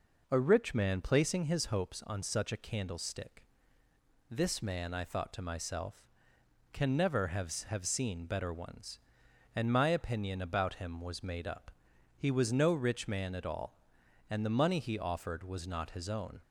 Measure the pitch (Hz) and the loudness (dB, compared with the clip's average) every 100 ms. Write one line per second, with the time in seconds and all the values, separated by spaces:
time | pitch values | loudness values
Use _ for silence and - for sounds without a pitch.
0 | _ _ _ 131 135 226 - 117 98 95 | _ _ _ 4 8 6 6 2 4 2
1 | - 131 160 180 151 170 - 101 92 - | 4 4 4 0 0 0 2 0 0 -6
2 | - 104 - 113 104 110 - 110 92 85 | -6 -4 0 0 0 -4 -4 -4 -4 -6
3 | - - - - - _ _ _ _ _ | -6 -8 -12 -16 -20 _ _ _ _ _
4 | _ _ _ 117 180 - 107 90 87 90 | _ _ _ -2 -2 0 -2 -2 -2 -4
5 | 87 98 - - 87 85 - 85 95 - | -2 -4 -4 -6 -6 -4 -4 -4 -6 -10
6 | - _ _ _ _ _ _ - 139 135 | -20 _ _ _ _ _ _ -2 2 4
7 | 185 127 92 95 87 - - 107 90 - | 2 2 0 -2 -4 -6 -6 -4 -2 -2
8 | 123 85 85 98 90 85 87 - - - | -2 -4 -4 -2 -2 -4 -8 -12 -14 -16
9 | _ _ - - - 117 113 123 147 170 | _ _ -20 -20 -8 0 4 6 6 2
10 | - 117 98 95 90 101 92 - 87 85 | 0 -2 -2 -2 0 2 2 0 -8 -6
11 | 87 85 92 87 85 - - - _ - | -6 -6 -6 -4 -6 -8 -12 -20 _ -20
12 | _ _ 143 131 113 127 160 160 123 117 | _ _ 0 2 4 4 4 4 0 0
13 | - 98 92 90 85 78 - _ _ _ | -2 -2 -2 -4 -4 -4 -6 _ _ _
14 | _ - - 107 110 117 160 180 120 107 | _ -20 -4 -2 2 4 4 2 -2 -2
15 | 87 85 - 82 92 92 87 85 80 92 | -2 -2 -4 -6 -6 -6 -4 -4 -4 -6
16 | 87 107 90 92 - | -4 -4 -6 -12 -16